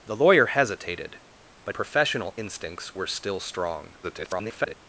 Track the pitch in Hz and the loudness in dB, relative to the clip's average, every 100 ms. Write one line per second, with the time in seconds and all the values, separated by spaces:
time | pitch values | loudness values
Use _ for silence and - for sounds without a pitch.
0 | - 107 165 180 113 139 123 95 - 87 | -8 4 8 8 6 4 2 0 -6 -8
1 | - - - - - - - - 104 143 | -10 -14 -20 -20 -20 -14 -10 -6 -2 2
2 | 151 131 95 - 104 - 80 87 - 95 | 2 0 -4 -6 -10 -8 -10 -10 -12 -6
3 | 92 - 101 95 - - 87 78 80 - | -6 -4 -4 -4 -4 -4 -2 -4 -10 -10
4 | 90 - - 90 - - - - | -10 -8 -4 -4 -4 -4 -4 -4